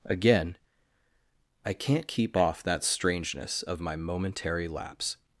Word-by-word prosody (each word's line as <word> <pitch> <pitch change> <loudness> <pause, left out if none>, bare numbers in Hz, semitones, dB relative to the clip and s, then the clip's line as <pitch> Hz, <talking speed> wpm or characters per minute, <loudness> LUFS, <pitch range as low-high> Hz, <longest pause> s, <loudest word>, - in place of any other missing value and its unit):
Again:" 90 -3 +4 1.1
I - - -2
can't 150 +3 0
keep 115 -3 -1
off 90 -1 +3
that - - 0
strangeness 90 -3 +1
of 90 0 -6
my 80 -2 -4
momentary 85 0 -3
lapse." 80 - -5
90 Hz, 120 wpm, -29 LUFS, 85-95 Hz, 1.1 s, Again